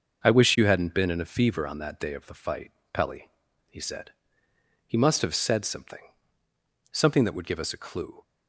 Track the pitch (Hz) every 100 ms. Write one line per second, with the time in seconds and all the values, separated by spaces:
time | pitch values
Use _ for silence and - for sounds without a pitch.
0 | _ _ 113 120 120 - 104 92 87 95
1 | 92 85 82 - 120 82 73 73 76 -
2 | 78 71 - - - 69 - _ _ -
3 | 69 71 - _ _ _ _ - - -
4 | - _ _ _ _ _ _ _ _ 113
5 | 143 - 85 - - 110 - - - -
6 | - _ _ _ _ _ _ _ _ -
7 | 156 143 107 90 87 82 76 - - 92
8 | 71 - _ _